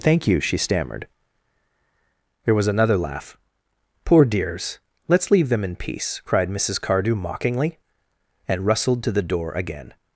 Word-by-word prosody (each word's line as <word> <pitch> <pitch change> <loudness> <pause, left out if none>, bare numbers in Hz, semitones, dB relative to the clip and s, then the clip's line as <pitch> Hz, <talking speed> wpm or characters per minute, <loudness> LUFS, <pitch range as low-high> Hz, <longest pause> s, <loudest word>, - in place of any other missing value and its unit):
"Thank 160 +1 +3
you," 95 -6 +3
she - - -1
stammered. - - -2 1.4
There 110 - +4
was 105 -1 +1
another 110 0 +3
laugh. 70 -6 -7 0.7
"Poor 160 -4 +8
dears! 105 -6 -3 0.3
Let's 180 +2 +3
leave 175 -9 +5
them 115 -4 0
in 90 -2 -5
peace," - - -6
cried 90 -1 +1
Missus 100 0 -1
Cardew 95 +4 +1
mockingly, 125 - -3 0.7
and 95 0 -2
rustled 115 +3 +1
to 120 - -1
the 105 0 +1
door 85 -2 -4
again. 80 -6 -7
105 Hz, 150 wpm, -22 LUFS, 90-125 Hz, 1.4 s, Poor